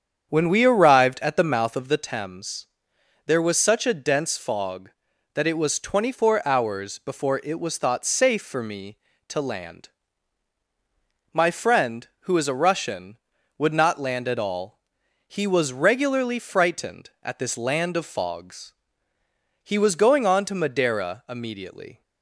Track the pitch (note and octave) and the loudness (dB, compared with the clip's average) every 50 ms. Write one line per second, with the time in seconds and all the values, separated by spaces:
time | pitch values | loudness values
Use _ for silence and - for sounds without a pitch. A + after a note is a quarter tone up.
0 | _ _ _ _ _ _ D3+ D#3 E3+ E3+ F#3 A3 B3 B3+ B3 G#3 E3+ D3+ C#3 C3 | _ _ _ _ _ _ 0 0 2 2 2 4 4 4 6 8 8 8 10 8
1 | B2+ B2+ C3 - C3 D3+ - - F3 D#3+ C3+ A2+ A2+ A#2 - C#3 B2+ C3 D3+ D3 | 6 4 2 -2 -6 -2 0 0 2 2 2 0 0 0 -2 -6 -2 -2 -4 -4
2 | - - C3 A2+ G2+ F#2+ F#2 F2+ G2+ - - - - _ _ _ _ _ _ _ | -2 -8 -8 -8 -8 -8 -12 -14 -12 -12 -12 -12 -14 _ _ _ _ _ _ _
3 | _ _ _ _ _ - D#3 E3+ E3 E3+ E3 - - G#3 A3 - - B3+ A3 D3+ | _ _ _ _ _ 0 2 2 2 2 0 2 4 2 2 2 2 -2 -2 -2
4 | C3 D3+ C#3 C#3+ E3 - - - - - A2+ G#2 G2 F#2+ F#2 F#2+ F#2+ F#2+ _ _ | 0 0 0 0 0 -4 -6 -6 -4 -4 -4 -4 -4 -6 -8 -10 -14 -20 _ _
5 | _ _ _ _ _ _ _ C#3+ D3+ D#3+ D#3+ D#3+ D#3+ C#3+ - - - - - G3+ | _ _ _ _ _ _ _ 0 0 0 2 2 0 -2 -2 -4 -6 -2 -2 0
6 | A3 C4 B3+ - A3+ A3 A3 G#3+ - C#3+ C3+ B2+ A#2+ G#2+ G2+ G2 G2 G2+ - - | 0 0 -2 2 2 2 2 2 2 2 2 2 2 0 -4 -6 -8 -10 -12 -12
7 | _ C#3 C3 - D3 C3+ C3+ B2+ - C#3+ D#3+ - E3 E3 D#3 - - B2+ B2 A#2+ | _ -12 -8 -4 -2 -2 -2 -2 -4 -6 -8 -6 -6 -6 -6 -2 -2 -2 -2 -2
8 | - - - - B3+ C4 A#3 G3+ - - - C3 A2+ G#2+ G#2 G2 F#2+ G2+ G#2+ _ | -2 -4 0 2 2 2 2 0 -6 -8 -8 -8 -6 -6 -10 -10 -12 -14 -18 _
9 | _ _ _ _ _ _ - D#3 C#3 C3 A2 F#2 F2 E2+ E2+ F2 - _ _ _ | _ _ _ _ _ _ -6 -4 -4 -4 -6 -8 -10 -12 -16 -20 -20 _ _ _
10 | _ _ _ _ _ _ _ _ _ _ _ _ _ _ _ _ _ _ _ _ | _ _ _ _ _ _ _ _ _ _ _ _ _ _ _ _ _ _ _ _
11 | _ _ _ _ _ _ _ E3 E3 E3+ F3 - - A3+ A#3+ G#3 C#3+ A#2+ A2+ A#2 | _ _ _ _ _ _ _ 2 2 2 0 0 2 2 4 4 2 0 -4 -10
12 | - _ _ _ _ - F3+ E3 D3 C#3+ C3 B2+ D#3+ F#3 F#3+ - - - G#2 F2+ | -14 _ _ _ _ 0 0 0 2 0 -2 2 2 2 2 0 -4 -8 -8 -10
13 | F2+ F#2+ A2+ _ _ _ _ _ _ _ _ _ D3 D#3 D#3 D#3 D#3 E3+ F3 D3+ | -12 -18 -20 _ _ _ _ _ _ _ _ _ -2 0 2 2 2 2 2 -2
14 | C#3 C3 B2+ B2 A#2+ B2+ B2 A#2 G#2+ G2 F2+ F2+ F#2 G#2+ _ _ _ _ _ _ | -4 -4 -4 -4 -4 -4 -4 -2 -4 -4 -6 -6 -10 -12 _ _ _ _ _ _
15 | _ _ _ _ _ _ - G3+ G3+ G3+ F#3 F3 D#3 C3+ B2+ C3 D3+ G3 B3 B3+ | _ _ _ _ _ _ -6 -4 0 2 2 2 2 0 -2 2 2 2 4 4
16 | C#4+ C#4 C4+ C4 B3+ A#3+ A#3+ A#3 - - - F#3+ F3 F3+ E3+ - - F2+ F2+ F2+ | 0 0 0 0 -2 -2 -4 -6 -8 -2 2 2 2 2 0 -4 -10 -10 -12 -14
17 | - - _ _ _ - B2+ - C3 A#2+ - A#2+ A#2 B2+ C#3+ D#3+ E3+ F3 F3 E3+ | -20 -20 _ _ _ -10 -6 -6 -6 -6 -4 -4 -2 -2 0 0 -2 -2 -4 -6
18 | D#3 - - G#2+ F#2 F2 E2+ E2+ F2+ F2+ - - - - _ _ _ _ _ _ | -6 -4 -6 -6 -4 -4 -6 -10 -14 -18 -20 -20 -20 -20 _ _ _ _ _ _
19 | _ _ _ _ _ _ _ _ _ _ _ _ _ - G#3 G#3 G3+ G#3+ F3 D3+ | _ _ _ _ _ _ _ _ _ _ _ _ _ -4 0 2 2 2 4 4
20 | G3+ A#3 C#4+ D4 A#3+ F#3+ F#3 G3 G3+ - G3+ F#3 D#3+ C#3 A#2+ C3+ B2+ A#2+ A2+ G#2 | 4 4 6 4 4 2 2 2 0 -2 -4 -2 -4 -2 0 0 0 0 0 -2
21 | F#2 F2 F#2 A#2 _ - B2 A#2+ A#2 A2+ G#2+ G2 F#2+ F2 - - F2+ - - _ | -4 -6 -8 -12 _ -12 -10 -10 -8 -8 -10 -10 -12 -14 -14 -16 -18 -18 -18 _
22 | _ _ _ _ | _ _ _ _